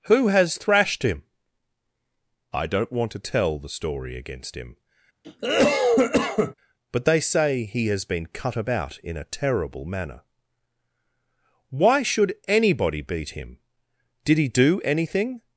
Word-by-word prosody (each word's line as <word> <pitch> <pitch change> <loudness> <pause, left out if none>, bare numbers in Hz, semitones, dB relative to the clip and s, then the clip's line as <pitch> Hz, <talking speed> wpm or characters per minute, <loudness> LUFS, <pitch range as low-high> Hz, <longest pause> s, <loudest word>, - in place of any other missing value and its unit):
"Who 225 +1 +5
has 185 -4 +4
thrashed 205 -2 +3
him?" - - -2 1.3
"I - - -3
don't 115 - -2
want 120 -3 -3
to - - -9
tell 75 -1 0
the 70 -1 -14
story 65 -3 -7
against 65 0 -12
him, - - -13 2.1
but 120 0 -3
they 160 0 +5
say 145 -8 +1
he 115 +2 -3
has 100 -3 -2
been 85 -3 -5
cut - - -7
about - - -4
in 85 -1 -10
a 75 - -9
terrible - - -4
manner." 90 -9 -8 1.5
"Why 220 - +4
should 215 -5 +1
anybody 195 - +2
beat 75 +1 -7
him? 60 0 -14 0.7
Did 155 - +5
he 155 -3 +2
do 135 - +4
anything?" 195 - -1
125 Hz, 130 wpm, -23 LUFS, -, 2.1 s, Who